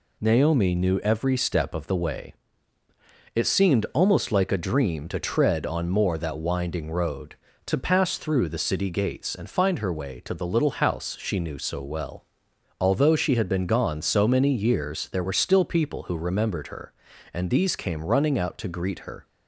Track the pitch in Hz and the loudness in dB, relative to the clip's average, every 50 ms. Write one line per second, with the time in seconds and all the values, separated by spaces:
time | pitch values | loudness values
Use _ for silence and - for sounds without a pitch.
0 | _ _ _ _ 104 107 113 123 143 156 160 131 98 90 90 87 90 92 95 95 | _ _ _ _ 2 4 4 6 4 4 4 4 4 4 4 4 4 2 2 2
1 | - 104 110 110 - 135 131 127 - - - 82 71 - - 80 78 - 95 90 | 2 0 0 2 2 0 0 0 -2 0 0 0 0 0 -4 -8 -2 -2 -2 0
2 | 87 80 65 52 - - - _ _ _ _ _ _ _ _ _ _ _ _ _ | 0 -2 -4 -6 -10 -14 -18 _ _ _ _ _ _ _ _ _ _ _ _ _
3 | _ _ _ _ _ - _ 113 113 - - - 196 185 143 113 98 - - 147 | _ _ _ _ _ -4 _ -2 -2 0 2 4 4 6 6 4 2 0 2 2
4 | 180 214 196 139 - - 110 98 95 - 101 90 85 95 107 143 127 92 82 73 | 4 4 4 2 2 2 2 2 4 2 0 -2 0 0 2 2 2 0 0 -4
5 | 73 85 - 87 - - - - 143 110 85 80 78 - 85 85 85 87 92 107 | -6 -4 -6 -4 -4 -2 0 2 2 2 2 0 -2 -2 -2 -2 -2 0 2 2
6 | 107 92 82 80 82 80 71 78 80 82 90 90 87 87 80 85 76 78 80 90 | 2 2 0 0 -4 -4 -4 -2 -2 0 0 0 -2 -2 -2 -4 -4 -2 -2 -2
7 | 87 80 71 69 73 73 - _ _ _ _ _ _ - - 131 - - 180 190 | -2 -2 -2 -6 -10 -14 -16 _ _ _ _ _ _ -4 -4 -2 0 0 0 0
8 | 190 - - - - 156 156 131 92 80 78 80 - - 98 85 98 95 85 101 | 0 0 -4 -8 -4 0 0 2 2 0 -2 -4 -2 -2 -2 0 -2 -2 0 -2
9 | 101 87 69 - - - - - 87 - - - 185 196 185 120 104 - 85 78 | -2 -2 -4 -6 -10 -10 -8 -8 -10 -4 0 0 0 2 0 -2 -2 -4 -4 -4
10 | 71 69 65 123 - - 95 80 90 87 95 117 147 143 - - 156 117 - - | -6 -8 -10 -12 -8 -8 -6 -4 -4 0 0 0 0 0 0 0 0 0 0 -2
11 | - - - - - - 110 92 85 80 73 71 - - - 71 69 69 76 78 | -8 -10 -10 -10 -6 -4 -2 -2 -2 -4 -6 -6 -6 -6 -6 -6 -6 -4 -4 -4
12 | 73 67 71 - _ _ _ _ _ _ _ _ _ _ _ _ 95 95 95 101 | -4 -6 -8 -14 _ _ _ _ _ _ _ _ _ _ _ _ 2 2 4 4
13 | 139 156 165 151 - - 127 113 107 87 98 92 92 90 110 123 120 87 76 76 | 4 4 4 2 2 2 2 2 2 0 0 0 2 2 2 2 2 0 -2 -2
14 | 76 - - 104 104 113 127 131 135 143 135 107 101 117 120 82 71 73 73 - | -4 0 2 2 4 4 4 4 4 2 2 2 2 2 2 0 0 -4 -6 -8
15 | - - - 92 87 95 95 - - - 190 190 175 - - 170 156 - - 65 | -10 -4 -4 -2 -2 -2 -2 -2 2 4 4 2 2 2 0 -2 -2 -2 -4 -8
16 | - - 90 80 80 87 92 104 113 113 87 78 71 - - - - - _ _ | -4 -4 -4 -2 -2 -2 0 0 0 0 -2 -4 -6 -8 -12 -12 -14 -14 _ _
17 | _ - - - - - - 85 92 87 - 151 190 190 - - - 95 80 76 | _ -20 -20 -20 -20 -8 -4 -4 -2 2 2 2 2 0 -2 -4 -4 -4 -4 -2
18 | 80 85 110 139 151 156 143 107 90 90 - - - 92 85 87 87 95 95 - | 0 0 0 2 2 2 0 0 0 -2 -4 -6 -8 -6 -4 -2 -2 -4 -4 -6
19 | - - 57 52 - _ _ _ _ | -8 -12 -12 -12 -14 _ _ _ _